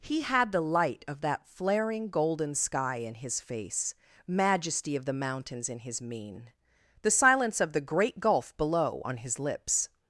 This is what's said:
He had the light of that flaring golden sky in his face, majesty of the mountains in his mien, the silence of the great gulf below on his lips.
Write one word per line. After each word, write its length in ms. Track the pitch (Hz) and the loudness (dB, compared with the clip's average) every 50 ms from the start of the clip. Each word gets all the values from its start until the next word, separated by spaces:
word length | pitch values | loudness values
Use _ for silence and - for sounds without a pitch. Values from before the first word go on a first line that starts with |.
He 200 | - - 302 320 | -4 -2 -2 -2
had 300 | 285 - 262 254 247 214 | 0 2 2 2 2 4
the 100 | 190 175 | 2 0
light 440 | 160 156 160 170 175 143 113 - - | 2 4 4 4 4 2 0 -4 -8
of 140 | - 147 143 | -10 -6 -2
that 260 | 160 151 139 - _ | 0 0 0 0 _
flaring 600 | - - - 180 190 202 214 220 220 220 220 220 208 | -16 -10 -4 0 2 2 2 2 0 -2 -4 -6 -2
golden 460 | 175 160 151 160 165 156 156 147 147 | 2 2 2 2 2 0 -2 -2 0
sky 420 | - - - - 139 135 127 131 | -2 -2 0 0 -2 0 0 -2
in 180 | 120 117 113 110 | -4 -6 -8 -8
his 240 | 113 131 123 - - | -10 -6 -6 -6 -6
face, 540 | - - 123 113 101 85 - - - - - _ _ _ - - _ | -4 -6 -6 -6 -6 -4 -4 -4 -4 -4 -6 _ _ _ -20 -16 _
majesty 720 | - 180 196 190 196 196 180 165 170 - - - 156 143 | -2 0 2 4 4 4 2 0 -2 -4 -2 -2 -2 -2
of 100 | 135 131 | -2 -2
the 80 | 139 135 | -2 -2
mountains 560 | 135 135 131 131 135 131 - 135 120 117 - | -2 -2 -2 -4 -6 -8 -8 -8 -6 -6 -6
in 100 | 120 117 | -8 -8
his 220 | 113 123 117 - | -8 -8 -8 -8
mien, 500 | 123 117 120 113 104 104 98 101 117 117 _ _ _ _ _ _ _ _ _ - | -6 -8 -8 -8 -10 -12 -12 -14 -16 -18 _ _ _ _ _ _ _ _ _ -2
the 100 | - 214 | 0 2
silence 480 | 208 - 277 262 262 269 254 226 - - | 4 6 6 6 6 6 2 0 2 0
of 140 | 190 160 151 | 0 2 2
the 80 | 156 | -4
great 400 | 139 135 156 175 208 247 - 190 | -2 0 2 2 2 2 0 0
gulf 360 | - 226 190 135 120 - - | 2 4 4 4 0 -4 -4
below 440 | - 156 151 165 170 156 123 101 67 76 | -2 0 0 2 2 2 0 -2 -4 -6
on 140 | 113 127 | -8 -8
his 220 | 120 113 131 - - | -8 -6 -6 -6 -4
lips. 500 | 139 147 123 - _ - - - - - _ _ _ | -2 -4 -4 -4 _ -2 -2 -2 -2 -4 _ _ _